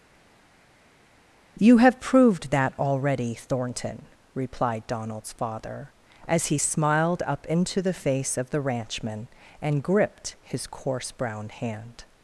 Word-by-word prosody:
"You 235 +4 +10
have 255 +1 +7
proved 220 - +5
that 135 -2 +2
already, 135 -4 -1
Thornton," 125 +1 -6 0.3
replied 125 -3 -3
Donald's 110 -3 -7
father, 110 - -9 0.4
as 165 0 +2
he 150 - 0
smiled 155 +3 +2
up 140 0 -4
into 180 +5 0
the 185 -1 -1
face 135 -5 -1
of 125 +1 -4
the 155 - -1
ranchman 115 -3 -6 0.3
and 145 -1 -1
gripped 190 +8 0
his - - -7
coarse 130 -2 -6
brown 105 -4 -7
hand. 115 0 -10
135 Hz, 125 wpm, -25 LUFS, 120-160 Hz, 0.4 s, You